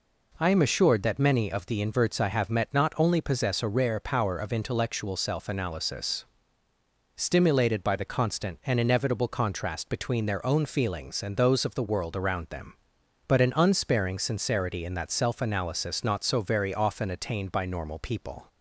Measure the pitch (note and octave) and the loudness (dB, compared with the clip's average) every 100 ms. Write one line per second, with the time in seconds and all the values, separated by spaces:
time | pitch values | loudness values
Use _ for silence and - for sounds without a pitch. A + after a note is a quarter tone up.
0 | _ _ _ - E3 G3 C#3+ - F3+ A2 | _ _ _ -2 2 4 4 6 6 6
1 | G#2+ G2 C#3 C3 G#2 G2+ - G#2+ G#2+ A#2 | 2 2 4 4 2 -4 -2 -2 0 2
2 | A2+ - G#2 A2 G2 A2+ A2+ C#3+ D#3 - | 0 2 0 0 0 0 0 0 0 2
3 | E3+ F3 D3 B2+ G#2+ - A2 A2 B2+ A2 | 2 2 0 0 0 0 0 0 0 -2
4 | - B2+ G#2 E2+ G#2 A#2 G#2 A#2 A2+ - | -2 0 0 -2 -2 -4 -2 -2 -2 -2
5 | G#2 F#2 - E2+ - G2 F2+ D#2+ - C#2+ | -4 -4 -4 -4 -4 -4 -4 -4 -6 -6
6 | - - - _ _ _ _ _ _ _ | -6 -6 -8 _ _ _ _ _ _ _
7 | _ - - F3 F3 C#3 A#2 G#2+ G#2+ G2 | _ -8 0 4 6 4 2 2 0 -2
8 | G2 - A2+ - G2 E2+ - B2 A#2+ B2 | -2 -2 -2 -2 -6 -6 -2 0 4 2
9 | C3 A2 A#2+ - A2 G2 F#2 D#2 - A2 | 2 0 -2 0 -2 -2 -6 -6 -6 -6
10 | - A#2+ G#2+ G2+ B2+ D3+ D3+ D3 A#2 E2 | -2 -2 0 -2 0 0 0 0 -2 -2
11 | F2 - G2+ G2+ B2+ C3 B2 - G#2+ G#2 | -8 -8 -4 2 4 4 0 -4 0 0
12 | E2 F#2+ F#2+ F2+ E2 C#2 - - _ _ | 0 -2 -2 -2 -6 -12 -12 -20 _ _
13 | _ _ - C3 B2+ D3+ F3+ G3 - A#2+ | _ _ 2 4 4 4 4 4 2 0
14 | F#2 F#2 - A2 - A2 F#2 F2 E2+ F2 | 0 -4 -4 -4 -2 0 0 -4 -4 -6
15 | D#2+ - A#2+ - A2+ G2+ F2+ E2 F2+ - | -4 -2 -2 0 -2 -2 -2 -4 -6 -4
16 | A#2 G2+ - B2+ G2 A2 G2 F#2+ G#2+ - | -2 -2 0 -2 0 0 0 0 0 0
17 | G2+ F2+ - A2 F#2+ G2 F#2 F2+ D#2 D#2 | -4 -4 -4 -4 -2 -2 -2 -4 -4 -8
18 | - A#2 - C#2+ - _ | -6 -6 -6 -12 -16 _